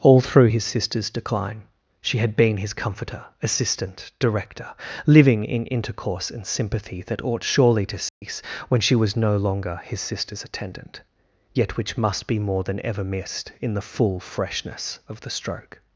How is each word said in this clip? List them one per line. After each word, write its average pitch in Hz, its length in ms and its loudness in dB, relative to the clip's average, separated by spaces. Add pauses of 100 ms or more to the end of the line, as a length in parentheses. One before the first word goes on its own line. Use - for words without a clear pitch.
All 135 160 10
through 123 280 6
his 110 180 2
sister's - 460 -4
decline 107 540 -6 (380)
she - 180 -2
had 107 180 0
been 110 220 4
his 104 140 -6
comforter, - 520 -8 (180)
assistant, - 760 -4
director, 107 480 -2 (360)
living 135 380 8
in 117 240 -4
intercourse 104 640 -6
and 98 160 -12
sympathy 104 600 -4
that 113 140 -4
ought 117 220 -2
surely 117 440 4
to 95 120 -8
cease - 420 -12 (280)
when 123 100 4
she 123 160 2
was 110 220 2
no 110 180 2
longer 98 480 -2
his - 160 -8
sister's - 460 -8
attendant, - 560 -12 (520)
yet 113 220 0
which - 220 -4
must 110 300 -2
be 113 120 0
more 98 240 0
than 98 220 -4
ever 104 180 -4
missed 95 560 -6
in 117 140 -4
the 101 80 -2
full 98 400 -2
freshness - 800 -8 (100)
of 107 120 -12
the 113 100 -12
stroke. - 500 -10 (140)